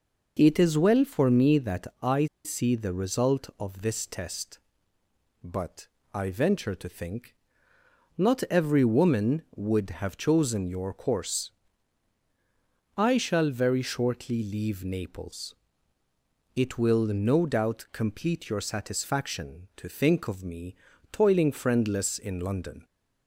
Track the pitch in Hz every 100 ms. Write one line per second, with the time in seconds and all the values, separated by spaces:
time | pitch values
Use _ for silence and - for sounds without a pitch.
0 | _ _ _ - 151 156 175 151 185 247
1 | 277 - 131 123 135 151 117 87 - _
2 | 123 139 151 _ - - 120 120 107 90
3 | 95 - 127 139 - - 101 95 110 -
4 | - - 87 - - - _ _ _ _
5 | _ _ _ _ 90 92 87 - - _
6 | _ 104 95 92 165 202 - 92 92 -
7 | 85 110 - _ _ _ _ _ _ _
8 | _ - 202 262 - 175 151 147 120 113
9 | 180 113 107 156 _ - 104 110 98 -
10 | 98 - - 160 139 107 90 92 95 -
11 | - 104 - - - _ _ _ _ _
12 | _ _ _ _ _ _ _ _ _ -
13 | 220 262 - 170 156 123 127 131 131 -
14 | 123 120 - 117 104 104 107 95 92 92
15 | 90 - 82 - - - _ _ _ _
16 | _ _ _ _ _ - 127 - 117 113
17 | 110 101 104 156 170 120 110 110 - -
18 | 110 - 165 165 - 104 - 107 - 113
19 | - 139 - - 73 82 92 - 90 -
20 | 143 170 - 98 92 82 90 - _ _
21 | _ - 214 185 156 - 131 120 104 98
22 | 98 - 104 90 92 98 85 - _ _
23 | _ _